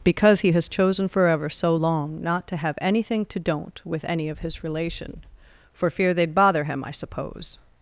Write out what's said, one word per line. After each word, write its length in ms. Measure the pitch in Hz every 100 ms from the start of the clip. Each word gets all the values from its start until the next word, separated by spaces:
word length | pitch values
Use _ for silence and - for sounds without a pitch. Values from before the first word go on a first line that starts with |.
"Because 380 | - - 208 202
he 100 | 190
has 140 | 170 165
chosen 400 | - 190 190 190
forever 420 | 196 175 160 156
so 260 | - 170
long 480 | 165 160 160 147 160
not 260 | 170 175 -
to 100 | 170
have 200 | 160 143
anything 460 | 185 220 220 220 208
to 140 | -
don't 420 | 170 151 175 -
with 200 | 170 160
any 240 | - 170 156
of 120 | 151
his 220 | 165 -
relation, 600 | 160 156 165 - - - - - - _ _
for 160 | _ 175
fear 240 | - 185
they'd 200 | 175 170
bother 300 | 165 196 160
him, 200 | 147 135
I 80 | 127
suppose." 680 | - - - 76 - - - _ _